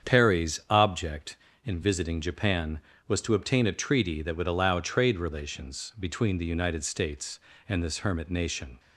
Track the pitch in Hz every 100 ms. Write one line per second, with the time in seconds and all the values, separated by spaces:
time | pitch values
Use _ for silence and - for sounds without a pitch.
0 | - 123 117 87 82 - - 107 104 87
1 | 82 76 - - _ _ - 85 95 90
2 | 82 82 82 78 104 90 80 78 - -
3 | - 101 - 107 - 127 110 92 - 139
4 | 87 78 78 82 87 87 92 90 85 -
5 | 127 92 85 76 73 - 69 65 - 107
6 | 92 - 113 90 85 82 87 82 78 -
7 | 82 71 - - - - - 95 85 -
8 | 107 85 82 87 85 - 71 62 _